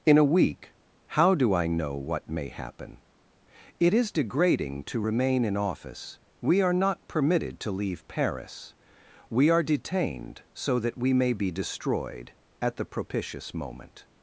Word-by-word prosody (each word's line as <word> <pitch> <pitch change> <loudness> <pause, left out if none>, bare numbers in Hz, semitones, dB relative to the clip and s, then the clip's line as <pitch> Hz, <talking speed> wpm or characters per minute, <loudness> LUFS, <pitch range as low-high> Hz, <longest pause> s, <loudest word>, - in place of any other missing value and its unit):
In 150 -2 +8
a 150 - +8
week... 145 - +2 0.4
how 175 +5 +5
do 125 - +3
I 85 -2 +2
know 80 -4 -2
what 70 -1 -5
may 80 -3 -4
happen? - - -12 0.8
It 175 +2 +5
is 225 -1 +3
degrading 125 - +1
to 110 -3 -3
remain 125 +3 +2
in 100 -2 -1
office, 100 -7 -6 0.2
we 195 +3 +3
are 180 -1 +3
not 190 +1 +1
permitted 160 +2 +1
to 105 - -4
leave 95 -2 -4
Paris. - - -4 0.5
We 135 +7 +4
are 165 -2 +3
detained 135 - -4
so 125 - 0
that 120 0 -3
we 130 +1 +1
may 130 -1 +3
be 100 -4 -2
destroyed 85 -8 -4 0.3
at - - -1
the - - -3
propitious - - -6
moment." 70 -7 -10
125 Hz, 155 wpm, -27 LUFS, -, 0.8 s, In